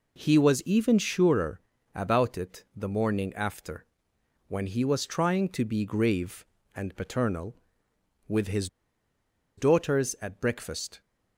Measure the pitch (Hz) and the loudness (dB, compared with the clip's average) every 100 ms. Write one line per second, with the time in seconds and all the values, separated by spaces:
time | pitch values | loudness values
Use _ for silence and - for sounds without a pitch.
0 | _ - - 151 143 135 - 214 226 220 | _ -6 4 6 6 4 2 2 4 4
1 | - - 175 123 80 - _ _ _ - | 2 2 4 4 0 -8 _ _ _ -8
2 | 98 117 120 - 90 - _ 104 98 104 | 0 2 2 -2 -10 -12 _ -10 -4 0
3 | 110 101 95 101 104 - - 80 _ _ | 0 0 -2 -4 -6 -6 -12 -14 _ _
4 | _ _ _ _ _ 98 95 107 131 139 | _ _ _ _ _ -6 -4 -2 0 0
5 | - - 170 185 190 - 110 110 104 107 | -2 -2 0 2 -2 -2 -2 -2 -2 0
6 | 113 95 90 - _ _ _ - 98 - | 2 2 -4 -10 _ _ _ -8 -8 -8
7 | 92 127 117 85 92 - _ _ _ _ | -6 -2 -2 -2 -8 -14 _ _ _ _
8 | _ _ - 110 98 101 92 _ _ _ | _ _ -2 -2 0 -4 -4 _ _ _
9 | _ _ _ _ _ _ 139 165 156 139 | _ _ _ _ _ _ 2 2 2 0
10 | 131 - 101 98 120 - - 82 - - | -2 -6 -10 -4 -4 -4 -10 -10 -12 -16
11 | _ _ _ | _ _ _